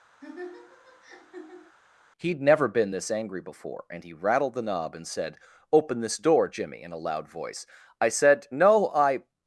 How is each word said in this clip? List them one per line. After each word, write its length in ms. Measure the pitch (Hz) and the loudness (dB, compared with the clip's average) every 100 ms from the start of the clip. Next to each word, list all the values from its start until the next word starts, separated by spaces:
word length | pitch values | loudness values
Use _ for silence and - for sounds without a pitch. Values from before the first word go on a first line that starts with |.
| _ _ 294 320 359 466 480 - 523 _ _ 359 _ 359 320 359 - _ _ _ _ _ | _ _ -18 -14 -14 -16 -20 -20 -20 _ _ -20 _ -18 -18 -20 -20 _ _ _ _ _
He'd 220 | 170 151 | -6 0
never 280 | 139 151 127 | 4 4 4
been 240 | 117 101 | 2 0
this 200 | 92 - | -2 -4
angry 300 | 110 110 92 | -6 -4 -10
before 440 | 80 71 78 60 - | -14 -14 -12 -12 -14
and 140 | 87 | -16
he 80 | 87 | -16
rattled 420 | 80 95 131 139 | -4 0 2 0
the 80 | 123 | -4
knob 320 | 110 90 80 | -4 -4 -6
and 120 | 82 82 | -10 -10
said 300 | - 80 78 - _ _ | -8 -8 -10 -20 _ _
open 300 | 156 151 120 | 2 2 -6
this 180 | 113 - | -4 0
door 300 | 151 151 90 | 4 4 2
Jimmy 340 | - 85 60 | -4 -10 -10
in 100 | 82 | -14
a 60 | 82 | -8
loud 300 | 82 80 76 | -6 -6 -8
voice. 380 | 82 64 - - - - _ | -10 -10 -12 -18 -20 -20 _
I 80 | 117 | -2
said 380 | - 143 143 - | 4 4 4 0
no 380 | 131 190 220 190 | 2 4 6 2
I 340 | 151 143 131 _ _ | 2 0 0 _ _